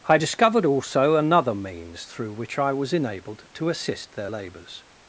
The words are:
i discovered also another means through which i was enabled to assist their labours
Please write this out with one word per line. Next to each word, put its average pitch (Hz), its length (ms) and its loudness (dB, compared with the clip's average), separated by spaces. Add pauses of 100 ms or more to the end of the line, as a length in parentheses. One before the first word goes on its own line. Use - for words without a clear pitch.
i 160 120 6
discovered 214 500 2
also 139 500 4
another 151 380 4
means 85 520 -10
through 110 260 -10
which 110 260 -8
i 139 140 0
was 139 220 -2
enabled 107 600 -4
to 160 140 -4
assist - 460 -6
their 101 180 -8
labours 92 560 -12 (260)